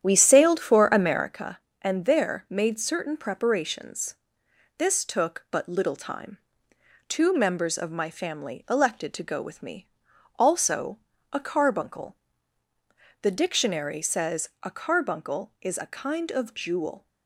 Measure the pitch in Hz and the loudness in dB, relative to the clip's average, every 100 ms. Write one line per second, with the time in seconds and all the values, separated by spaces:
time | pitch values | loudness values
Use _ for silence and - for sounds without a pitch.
0 | 190 190 - 269 330 330 - 220 208 208 | 4 6 10 10 8 2 4 6 6 4
1 | 175 - - - - - _ _ 196 190 | 4 0 -4 -8 -14 -14 _ _ -4 -2
2 | 180 311 - - _ 190 220 220 - 330 | 2 2 2 -6 _ -2 -2 -2 -4 -4
3 | - 311 - 190 233 208 151 - - - | -6 -8 -6 -2 0 0 -2 -10 -10 -10
4 | - - _ _ _ _ _ - 359 370 | -10 -10 _ _ _ _ _ -4 -2 -2
5 | - - 165 - _ 165 - 180 175 139 | -2 -4 -4 -6 _ -6 -2 -2 -2 -4
6 | - - - 208 _ _ _ _ _ _ | -10 -10 -12 -20 _ _ _ _ _ _
7 | _ - 339 349 196 180 170 - 165 165 | _ 2 2 4 2 2 -2 -2 -6 -6
8 | 160 - 175 151 139 123 - 254 262 - | -8 -6 -8 -8 -12 -12 -2 2 2 0
9 | 147 - 160 147 131 - 117 85 _ _ | -10 -10 -6 -6 -6 -10 -14 -14 _ _
10 | _ _ _ - 262 - - 151 - 208 | _ _ _ 2 2 4 0 -2 -6 -12
11 | _ _ _ 285 - 302 285 190 - - | _ _ _ -8 -2 2 2 0 -6 -10
12 | - _ _ _ _ _ _ _ _ _ | -14 _ _ _ _ _ _ _ _ _
13 | _ _ 208 185 359 - 226 160 147 151 | _ _ -2 0 0 0 0 -2 -6 -4
14 | - 185 165 165 - _ 190 - - 339 | -4 -2 -2 -4 -6 _ -12 -8 0 0
15 | 240 156 - 143 - _ 185 - - - | 0 -6 -4 -6 -6 _ -6 -6 -10 -8
16 | 269 320 330 262 220 - 165 180 156 - | -6 -4 -4 -4 -6 -8 -4 -2 -4 -8
17 | _ _ | _ _